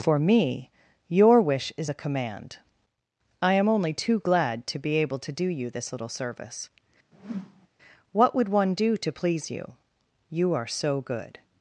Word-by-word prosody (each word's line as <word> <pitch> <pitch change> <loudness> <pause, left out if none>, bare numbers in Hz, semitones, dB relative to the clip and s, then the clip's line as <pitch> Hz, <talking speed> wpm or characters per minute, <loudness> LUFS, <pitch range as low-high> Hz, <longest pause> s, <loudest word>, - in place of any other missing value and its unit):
For 155 -2 +3
me, 150 - +2 0.4
your 220 +7 +8
wish 135 - -1
is 155 -1 -4
a 145 - -3
command. 130 -8 -7 0.8
I 185 +1 +4
am 195 +2 +3
only 200 -8 +2
too 220 +9 0
glad 160 -11 +1
to 155 - -4
be 150 +1 -3
able 150 -3 0
to 145 +4 -10
do 180 +6 -3
you 135 -10 -4
this 120 +1 -7
little 115 -3 -8
service. 120 -1 -9 1.4
What 240 +7 +5
would 245 -5 +1
one 195 -2 +2
do 220 +3 +1
to 155 - -3
please 170 0 -3
you, - - -10 0.6
you 175 +2 0
are 120 -7 -3
so 140 -3 -2
good." 125 -4 -9
155 Hz, 165 wpm, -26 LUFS, 135-195 Hz, 1.4 s, your